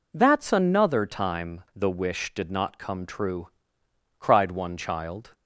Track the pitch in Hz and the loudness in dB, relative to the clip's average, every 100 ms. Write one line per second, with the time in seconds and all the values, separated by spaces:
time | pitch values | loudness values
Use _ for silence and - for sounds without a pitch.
0 | _ 156 254 294 - 202 180 196 208 127 | _ 2 4 4 2 2 4 4 4 2
1 | 101 - 95 85 85 85 _ 95 98 90 | -2 -2 -2 -2 -6 -12 _ -2 -2 0
2 | 92 90 - - 85 95 95 - - 92 | -4 -4 -6 -6 -4 -2 -4 -6 -8 -8
3 | 90 - 101 90 85 _ _ _ _ _ | -8 -6 -4 -4 -10 _ _ _ _ _
4 | _ _ - 110 95 90 87 87 - 82 | _ _ 6 6 6 -4 -6 -6 -6 -6
5 | 82 95 - _ | -6 -10 -14 _